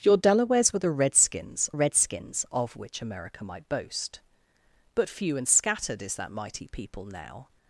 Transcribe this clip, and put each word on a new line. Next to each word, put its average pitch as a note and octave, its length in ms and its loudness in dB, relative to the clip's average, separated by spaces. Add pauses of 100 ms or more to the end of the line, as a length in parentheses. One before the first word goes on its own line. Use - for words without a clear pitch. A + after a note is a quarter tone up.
your G3+ 120 10
Delawares A#3 560 4
were G3+ 60 -2
the F3+ 100 2
redskins - 800 2
redskins D3 800 0
of B2 240 -4
which G#2 260 -12
America G2 420 -10
might F#2+ 240 -12
boast; - 520 -6 (720)
but G#3+ 160 0
few D#3+ 280 -2
and B2+ 100 -2
scattered - 540 2
is G2 140 -8
that F#2+ 160 -8
mighty G#2+ 360 -10
people, G2 380 -12
now! F#2+ 420 -14 (220)